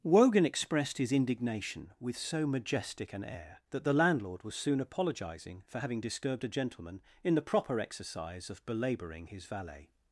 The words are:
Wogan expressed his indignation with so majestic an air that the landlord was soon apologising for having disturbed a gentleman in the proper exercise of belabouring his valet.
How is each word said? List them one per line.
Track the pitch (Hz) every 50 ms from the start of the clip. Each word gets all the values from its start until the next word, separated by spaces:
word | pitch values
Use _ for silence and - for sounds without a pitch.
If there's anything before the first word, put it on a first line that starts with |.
| -
Wogan | 165 165 208 247 262 208 208 170
expressed | 135 - - - - 165 151 143 - -
his | - 135 107
indignation | 139 139 131 120 123 107 120 120 110 107 - - - 80 71 90 - _
with | 120 123 120
so | - - - 170 156 156
majestic | 143 135 131 110 - 143 120 - - - - 107 - -
an | 98 104
air | 123 - 87 82 85 - - _ _
that | - 131 139
the | 143 139
landlord | 147 165 180 170 123 101 92 92 90
was | - 107 -
soon | - - 151 143 135
apologising | 131 - - - 185 170 135 - 101 85 82 82 - - 92 92 -
for | _ - 120
having | 123 127 120 113
disturbed | 110 113 - - - 139 131 117 -
a | 120
gentleman | - 139 131 120 - - 85 85 90 101 _ _ _ _ -
in | 180 165
the | 151
proper | 156 - - 208 - - 131 110
exercise | 104 - - - 95 - - 87 80 82 87 92 - -
of | 104 - _
belabouring | - 117 110 123 131 123 - 87 82 80 82 82
his | 80 101 95 -
valet. | - 104 98 92 82 73 73 73 _ _ _ _ _